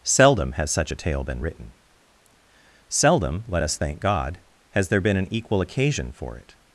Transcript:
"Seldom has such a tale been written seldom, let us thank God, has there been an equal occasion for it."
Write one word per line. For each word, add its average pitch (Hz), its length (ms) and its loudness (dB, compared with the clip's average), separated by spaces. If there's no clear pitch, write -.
"Seldom 110 500 4
has 76 180 -2
such 76 200 -2
a 67 60 -6
tale 69 280 -4
been 64 180 -6
written 60 340 -8
seldom, 107 580 2
let 82 160 0
us 78 160 -2
thank 73 220 -4
God, 87 400 -2
has 98 180 0
there 101 120 2
been 98 160 2
an 95 140 0
equal 107 300 -2
occasion 101 500 -2
for 58 260 -10
it." - 180 -20